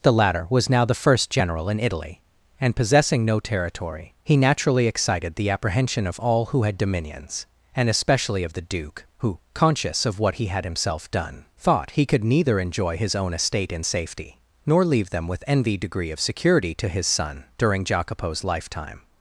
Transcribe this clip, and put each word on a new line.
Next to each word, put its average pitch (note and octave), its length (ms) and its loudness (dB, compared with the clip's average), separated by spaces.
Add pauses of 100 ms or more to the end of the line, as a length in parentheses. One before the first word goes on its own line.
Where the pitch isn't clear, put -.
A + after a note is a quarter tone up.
The C3+ 100 6
latter F2+ 360 4
was B2 200 2
now B2 140 4
the A#2 120 2
first - 340 4
general E2+ 400 -2
in G#2+ 100 -2
Italy, F2+ 420 -4 (380)
and B2+ 160 0
possessing C3 480 4
no A2 160 2
territory, E2+ 840 -6
he D#3 120 4
naturally C3 520 4
excited E2+ 480 -2
the G2+ 160 0
apprehension G#2+ 560 0
of F2 120 -4
all A#2 260 2
who B2+ 180 0
had G#2 160 -2
dominions, E2+ 680 -4 (300)
and B2+ 120 0
especially A2 560 0
of E2 100 -6
the F2 100 -8
duke, E2 420 -8 (140)
who, G#2 180 -2 (160)
conscious - 540 0
of G2 100 -4
what G2+ 180 0
he A2 120 -4
had F2+ 180 -4
himself E2+ 460 -6
done, D#2+ 340 -6 (140)
thought C#3 320 2
he D3 160 2
could B2 160 2
neither B2 360 2
enjoy F2 380 -2
his G2 180 -2
own F#2+ 200 -2
estate F#2+ 400 -2
in E2 100 -6
safety, - 580 -6 (280)
nor E3+ 180 4
leave B2 240 2
them E2 180 -4
with F2+ 200 -6
envy A#2+ 320 2
degree F2 320 -4
of D#2 100 -8
security C3 540 2
to - 140 -4
his E2+ 180 -2
son C#2+ 380 -4 (120)
during G2 260 2
Jacopo's F2+ 600 -4
lifetime. E2+ 560 -6 (200)